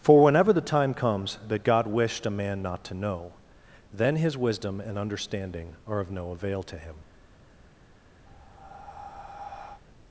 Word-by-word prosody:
For 150 -1 +10
whenever 160 +9 +8
the 165 - +3
time 145 -3 +1
comes 105 -7 -1
that 105 -1 -3
God 115 0 +4
wished 115 +2 -1
a 115 - -1
man 100 -1 -4
not 90 -1 -6
to - - -10
know, 90 -3 -6 0.6
then 115 +8 +2
his 160 -1 +1
wisdom 110 -5 -2
and 100 -1 -9
understanding 100 -5 -7
are 105 -1 -4
of 100 -2 -5
no 90 -2 -8
avail 95 +2 -5
to 85 - -13
him." 80 0 -16
105 Hz, 145 wpm, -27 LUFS, 95-120 Hz, 0.6 s, For